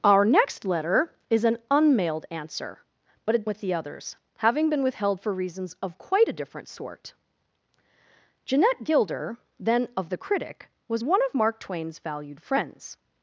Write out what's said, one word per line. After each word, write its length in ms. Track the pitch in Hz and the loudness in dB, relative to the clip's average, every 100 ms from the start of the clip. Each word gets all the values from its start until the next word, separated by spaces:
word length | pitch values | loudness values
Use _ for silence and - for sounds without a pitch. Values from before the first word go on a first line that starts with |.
Our 220 | 208 196 | 6 6
next 400 | 202 320 554 - | 6 4 2 -4
letter 460 | 196 170 156 202 330 _ _ | -2 -2 2 0 0 _ _
is 140 | 226 | 2
an 160 | 226 226 _ | 2 0 _
unmailed 560 | 285 311 240 170 156 - | 4 4 4 2 -2 -6
answer, 480 | 165 151 - 113 95 _ _ _ _ | -10 -8 -10 -10 -12 _ _ _ _
but 120 | - | 0
it 100 | 226 | 0
with 160 | 214 208 | 0 -4
the 140 | 190 | -2
others, 440 | 170 147 139 - - _ _ | -2 -4 -12 -14 -18 _ _
having 320 | 220 254 320 | 2 2 0
been 140 | 285 | 2
withheld 360 | 262 - 202 190 | 0 0 -2 0
for 140 | 214 | -2
reasons 400 | 185 185 175 185 - | -4 -6 -6 -10 -8
of 160 | 190 - | -10 -10
quite 300 | - 392 440 | -2 2 2
a 80 | 160 | 2
different 320 | 139 151 - | -10 -10 -16
sort. 460 | - 123 87 - _ _ _ _ _ _ _ _ _ _ _ _ _ - | -12 -12 -12 -18 _ _ _ _ _ _ _ _ _ _ _ _ _ -2
Jeanette 380 | 269 415 523 | 4 4 2
Gilder, 540 | 254 311 185 131 160 233 _ _ | 0 2 2 -4 -6 -10 _ _
then 300 | 196 240 247 - | 0 0 0 -6
of 120 | 165 | -6
the 80 | 185 | -8
Critic, 520 | - 403 120 - - _ _ | -2 -4 -4 -12 -20 _ _
was 160 | 226 | -4
one 200 | 233 392 523 | 0 0 0
of 80 | |
Mark 260 | 254 220 220 | 0 0 -2
Twain's 400 | - 175 160 160 | -8 -6 -6 -8
valued 420 | 160 147 147 143 | -8 -8 -10 -16
friends. 560 | - 269 147 - - - _ _ | -4 -4 -4 -12 -20 -20 _ _